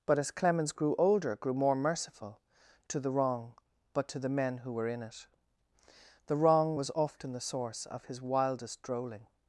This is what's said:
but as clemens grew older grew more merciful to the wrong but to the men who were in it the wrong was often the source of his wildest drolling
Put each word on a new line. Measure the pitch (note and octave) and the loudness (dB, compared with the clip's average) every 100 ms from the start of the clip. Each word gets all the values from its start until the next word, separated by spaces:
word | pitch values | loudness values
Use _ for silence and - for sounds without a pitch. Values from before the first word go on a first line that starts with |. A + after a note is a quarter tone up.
but | - C#3+ | 4 2
as | C#3+ | 2
clemens | - F3+ E3+ D3+ | 2 2 4 0
grew | - D3+ - | 0 0 4
older | F3+ G#3 D3+ G#2 | 4 4 0 -2
grew | C3+ | -2
more | C3 C#3 C3+ | 2 2 4
merciful | D3 E3 - - G#2 G#2+ _ _ - _ _ | 0 -2 -8 -12 -14 -14 _ _ -20 _ _
to | D3+ | -4
the | C3+ | 0
wrong | C3+ C3 B2 A#2 - _ _ _ | 2 2 0 -6 -18 _ _ _
but | D3 C3+ | -4 -2
to | C#3 | -4
the | C3 | -2
men | C#3 C3 B2 | 0 0 -2
who | B2+ | -6
were | A2+ A2+ | -2 -2
in | A#2+ | -4
it | A2 - - _ _ _ _ _ - - - _ - | -8 -14 -20 _ _ _ _ _ -20 -20 -20 _ -4
the | D3 | 2
wrong | D#3+ D#3+ D#3+ | 6 6 4
was | D#3 C#3 | -2 -4
often | - D3+ - C3+ | -2 -2 -4 -10
the | B2 | -8
source | - C3+ A#2 G#2+ | -6 -6 -6 -8
of | - B2 | -10 -12
his | - B2+ | -10 -10
wildest | B2+ C3 C3 B2+ A#2 - | -2 2 2 -2 -8 -12
drolling | - A#2+ B2+ G#2+ A2+ _ | -6 -6 -6 -10 -16 _